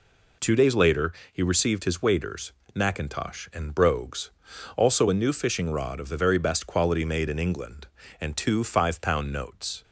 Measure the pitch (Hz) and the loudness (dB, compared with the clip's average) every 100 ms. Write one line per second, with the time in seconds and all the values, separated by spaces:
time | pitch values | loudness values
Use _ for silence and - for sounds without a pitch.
0 | _ _ _ _ - 113 135 117 87 73 | _ _ _ _ 0 4 4 6 4 4
1 | 78 - - - 90 87 117 104 - 85 | -2 -6 -12 -2 0 2 2 0 -2 0
2 | 117 90 52 - - _ - 98 98 - | 2 0 -2 -10 -14 _ -10 -2 -2 -2
3 | 73 - - - - 82 76 73 87 64 | -6 -8 -8 -12 -14 -10 -6 4 4 4
4 | 64 - - _ - - - - 120 - | -6 -10 -12 _ -20 -16 -10 2 2 4
5 | 107 95 123 147 127 - 85 76 65 67 | 2 4 0 -2 -4 -2 -2 -4 -6 -8
6 | 67 76 90 92 82 80 - 90 85 82 | -8 0 2 2 0 -2 -2 0 2 0
7 | 80 80 80 76 87 76 58 57 - _ | 0 -2 -2 -2 -2 -2 -8 -14 -20 _
8 | - - 76 - - 110 117 101 85 80 | -20 -10 -8 -2 0 0 0 2 2 0
9 | - 76 71 71 64 _ - - _ | -2 -2 -2 -6 -8 _ -12 -12 _